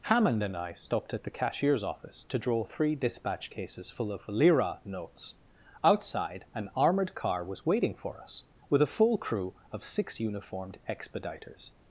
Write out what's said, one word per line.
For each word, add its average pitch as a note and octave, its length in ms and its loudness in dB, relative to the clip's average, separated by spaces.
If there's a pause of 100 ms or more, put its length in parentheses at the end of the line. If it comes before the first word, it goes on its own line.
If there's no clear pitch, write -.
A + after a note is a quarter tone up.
Hammond F#3+ 360 4
and G2 160 -2
I E2+ 160 -4
stopped - 400 -2
at A2+ 120 -6
the G#2 60 -6
cashier's B2+ 520 2
office - 400 -6
to - 160 -4
draw A2+ 260 0
three D3+ 300 0
dispatch A#2 560 -4
cases - 420 -8
full G#2 220 -4
of - 160 -10
lira A2 560 4
notes. - 500 -8 (480)
Outside, F#2+ 680 2
an G#2 220 -4
armored F3+ 400 2
car F2+ 280 -2
was F#2 220 -8
waiting F3+ 300 2
for - 260 -8
us, - 240 -10 (240)
with C#3+ 140 6
a C#3+ 100 0
full A3+ 240 4
crew F#2 380 -2 (160)
of G#2+ 120 -8
six - 360 -2
uniformed G2 680 -4
expediters. - 840 -10 (200)